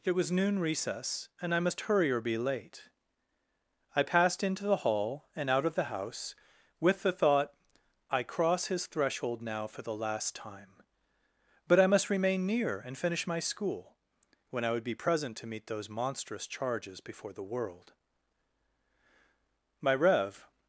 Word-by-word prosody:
It 180 - +1
was 180 -1 +1
noon 195 +2 +2
recess 160 -4 -2
and 175 -1 -1
I 170 - +4
must 175 +1 0
hurry 195 -8 +3
or 120 -3 +1
be 115 -1 -1
late. 130 +2 -4 1.1
I 145 - +5
passed 175 +4 +4
into 195 +1 -1
the 200 -1 +3
hall 110 - -1
and 145 -4 -3
out 130 +3 +4
of 165 - 0
the - - +1
house, - - -6 0.5
with 190 +3 +3
the 190 - +4
thought" 145 -5 +4 0.6
I - - +2
cross 175 +1 +1
his 180 -2 -2
threshold 135 -5 -2
now 110 -1 -4
for - - -12
the 115 - -5
last 110 0 -2
time;" 100 -2 -14 1.0
but 175 +1 +8
I 190 - +9
must 200 +1 +4
remain 190 -2 +2
near 220 - 0
and 125 +5 -11
finish 170 +1 0
my 170 -1 -2
school, 165 - -3 0.5
when 120 -2 -3
I 115 - +1
would 115 -1 -2
be 115 -1 -4
present 150 -6 -1
to 115 - -10
meet 110 -1 -9
those 105 -2 -6
monstrous 120 +5 -5
charges 115 -8 -5
before - - -12
the - - -10
world. 95 -5 -7 1.9
My 135 -1 +4
rev 135 - +3
145 Hz, 165 wpm, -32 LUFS, 115-180 Hz, 1.9 s, I